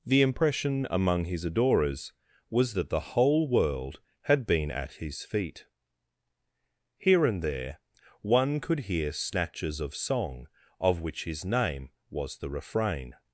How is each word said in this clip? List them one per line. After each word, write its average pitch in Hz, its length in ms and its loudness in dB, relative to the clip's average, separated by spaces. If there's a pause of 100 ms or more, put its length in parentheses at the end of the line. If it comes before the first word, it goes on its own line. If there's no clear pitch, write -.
The 135 200 4
impression 135 640 0
among 90 360 2
his 87 200 -4
adorers 85 680 2 (360)
was 120 240 2
that 87 160 -2
the 78 240 -2
whole 147 340 4
world 71 520 0 (220)
had 139 260 0
been 78 240 2
at 69 220 -8
his - 300 -10
feet. - 420 -6 (1300)
Here 180 280 4
and 98 180 0
there 67 360 -4 (420)
one 131 380 2
could 139 300 -2
hear 78 220 0
snatches 82 680 -4
of 71 160 -6
song 78 520 -4 (320)
of 90 220 2
which 80 240 -6
his 80 180 -6
name 90 460 -2 (200)
was 71 280 -6
the 71 120 -8
refrain. 71 680 -4 (180)